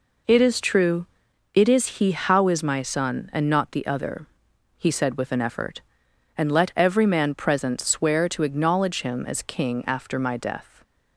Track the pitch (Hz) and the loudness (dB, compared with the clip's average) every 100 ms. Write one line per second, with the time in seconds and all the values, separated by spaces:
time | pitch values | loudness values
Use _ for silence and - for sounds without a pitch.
0 | _ _ - 240 254 233 - 196 175 170 | _ _ 2 6 6 2 0 2 2 0
1 | 175 _ _ _ _ 196 214 254 - - | -4 _ _ _ _ 4 6 4 2 -2
2 | 196 165 - 190 190 165 156 135 127 143 | 0 0 2 2 4 0 -2 -4 -4 -4
3 | 131 127 - 143 147 151 - 147 - 139 | -2 -4 -6 -2 0 0 0 -6 -4 -4
4 | 143 - 156 _ _ _ _ _ - - | -6 -10 -14 _ _ _ _ _ -2 0
5 | 139 131 131 127 117 - 55 - _ _ | -2 -2 -4 -2 -2 -4 -8 -10 _ _
6 | _ _ _ - 151 151 180 - 180 196 | _ _ _ -4 0 2 2 2 2 4
7 | 214 170 147 143 - 143 131 123 - - | 2 2 0 -2 -2 0 -2 -4 -4 -2
8 | 160 156 175 - 151 143 160 185 190 - | 0 2 0 -2 -2 0 0 2 0 -4
9 | 127 123 - 135 - - 127 120 - 131 | -6 -6 -6 -8 -8 -4 -4 -4 -4 -6
10 | - 131 127 120 107 - - _ _ _ | -6 -4 -4 -4 -6 -8 -14 _ _ _
11 | _ | _